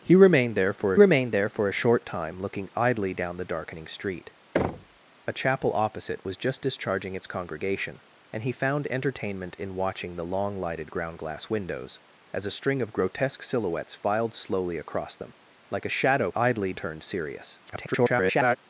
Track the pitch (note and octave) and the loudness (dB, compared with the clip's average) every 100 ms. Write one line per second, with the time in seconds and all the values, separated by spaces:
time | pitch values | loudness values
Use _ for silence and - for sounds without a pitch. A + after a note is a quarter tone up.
0 | - F#3 F#3+ D#3 A#2+ G#2 F#2+ G#2 G2+ C3 | 8 10 10 10 4 2 2 2 4 8
1 | G3+ C#3+ B2 G#2 G#2 - G2+ - A#2+ A#2 | 8 8 4 2 0 0 0 2 4 4
2 | - F#2+ F2 F2+ G2 G#2 F#2+ - A#2+ A2+ | 2 -6 -6 -6 -6 -6 -6 0 0 2
3 | F#2+ F2+ F2 F2 F2+ E2+ D#2+ E2 D#2+ - | -2 -2 -4 -6 -6 -6 -6 -12 -12 -6
4 | G2+ E2+ - - - - - - - - | -6 -6 -12 -20 -6 -2 -2 -6 -18 -20
5 | _ - - - C3+ C3+ C3+ G2+ G#2+ F#2+ | _ -10 -8 -2 0 2 0 2 0 -2
6 | - E2 F#2+ F#2 B2+ C3+ C#3 - - F#2+ | -8 -6 -6 -4 -4 -2 -4 -4 -2 -2
7 | F#2+ F#2 - G2 F2 D#2+ G2 G2 - C2+ | -4 -8 -8 -8 -8 -4 -2 -2 -4 -10
8 | - - - A2+ B2 A#2+ C3+ D3 C#3 B2+ | -20 -20 -10 -6 -6 -2 0 0 -2 -2
9 | C#3 B2 G#2 F#2+ F2+ - G2 F#2 F#2+ - | -2 -4 -8 -6 -10 -8 -8 -2 -4 -4
10 | F#2 F2 E2+ F#2+ G2+ G2 F2 D#2+ D2+ F#2 | -8 -8 -4 -2 -2 -4 -6 -6 -6 -6
11 | E2 E2 D#2 D2+ - A2 F2 C#2 C2 - | -6 -8 -8 -8 -4 -4 -4 -8 -10 -16
12 | - - - - G2 - C3+ C3+ A2 G2+ | -20 -20 -10 -8 -6 -4 -2 -2 -2 0
13 | F#2+ - C3+ - - B2+ G2 D#2+ C2+ - | -2 0 -4 -4 -4 -2 -2 -4 -6 -4
14 | G#2 G#2+ A#2 - - F#2+ F2+ E2 - F#2+ | 0 0 -2 -6 -4 -2 -2 -4 -4 -6
15 | D#2 - - - - - - G2 G2+ - | -6 -10 -14 -14 -20 -20 -8 -6 -4 2
16 | C#3 C3+ G2 G#2 A#2+ A2 F#2+ F#2 F2+ D#2 | 2 4 2 2 0 2 -2 -4 -8 -8
17 | - F#2+ D2+ B1 - - - - - - | -6 -6 -6 -8 -12 -16 -14 -12 -4 2
18 | A#2+ B2 F#2+ C#3+ B2+ - | 2 4 2 2 2 0